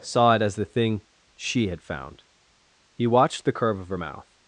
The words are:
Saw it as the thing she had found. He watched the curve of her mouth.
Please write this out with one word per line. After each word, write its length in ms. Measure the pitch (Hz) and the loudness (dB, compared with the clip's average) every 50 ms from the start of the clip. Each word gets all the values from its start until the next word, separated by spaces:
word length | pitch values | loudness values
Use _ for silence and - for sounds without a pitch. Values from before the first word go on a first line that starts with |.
Saw 340 | - - - 123 120 117 113 | -14 -2 2 4 6 6 6
it 60 | 107 | 4
as 140 | 110 104 98 | 2 -2 -2
the 100 | 110 104 | -4 -8
thing 360 | - _ 123 113 113 110 101 _ _ _ _ _ _ _ | -4 _ 0 0 0 -2 -4 _ _ _ _ _ _ _
she 320 | _ - - - 127 113 | _ -10 -4 -2 -2 -2
had 140 | 95 87 80 | -2 -4 -8
found. 420 | _ - 85 69 67 69 - - _ _ _ _ _ _ _ _ _ _ _ _ _ _ _ | _ -12 -10 -10 -10 -14 -18 -20 _ _ _ _ _ _ _ _ _ _ _ _ _ _ _
He 140 | - 120 | -4 0
watched 380 | 117 117 123 139 165 - - - | 2 4 4 4 2 0 -4 -4
the 60 | 143 | -4
curve 280 | - - 123 113 104 95 | -2 0 -2 -2 -2 -4
of 100 | 92 87 | -6 -8
her 80 | 95 | -8
mouth. 340 | 90 85 76 - - - _ _ _ _ | -8 -8 -10 -12 -16 -20 _ _ _ _